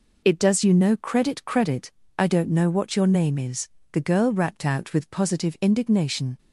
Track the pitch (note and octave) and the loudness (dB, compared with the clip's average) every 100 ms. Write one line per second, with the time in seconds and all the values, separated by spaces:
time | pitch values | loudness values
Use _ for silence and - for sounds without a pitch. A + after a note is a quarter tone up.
0 | _ _ F#3+ E3 G3 G3 G3+ F3+ F#3+ A3 | _ _ 0 4 2 4 4 4 4 0
1 | - B3 C4 - - B3+ F#3+ B2+ - _ | -2 -2 -2 -4 -4 -2 0 -4 -8 _
2 | - - F#3+ F3+ E3 E3 E3+ F3+ - G#3 | -16 -2 0 0 0 0 0 -2 -4 0
3 | F#3+ F#3+ D#3 C#3+ B2+ B2+ - - _ D#3+ | 2 2 0 -2 -6 -8 -12 -18 _ -6
4 | C#3+ F3+ A#3+ G3 E3+ - D3 C3+ - D#3+ | 0 0 0 0 -4 -4 -4 -4 -2 -6
5 | - - G3 F3 E3+ - G3 G#3+ A#3 G#3 | -4 -4 -2 -2 -4 -2 0 0 2 0
6 | D3 - C3 B2+ _ | 0 -4 -6 -8 _